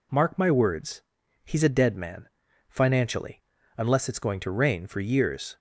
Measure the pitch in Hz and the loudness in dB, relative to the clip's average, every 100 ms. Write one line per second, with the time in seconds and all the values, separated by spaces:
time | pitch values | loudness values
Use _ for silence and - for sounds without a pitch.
0 | _ 135 165 - 185 131 107 80 - - | _ 0 0 2 2 4 4 0 -10 -16
1 | _ _ _ _ - 156 156 131 127 98 | _ _ _ _ -4 2 2 4 2 0
2 | 87 90 - _ _ _ _ - 131 131 | -10 -12 -18 _ _ _ _ 0 2 2
3 | 117 - - - _ _ _ - 113 131 | 0 -4 -8 -14 _ _ _ -4 0 0
4 | - - 107 98 92 98 143 90 90 101 | 0 -4 -4 -4 -4 0 0 0 -6 -6
5 | 101 135 101 67 - - | 0 0 0 -2 -12 -14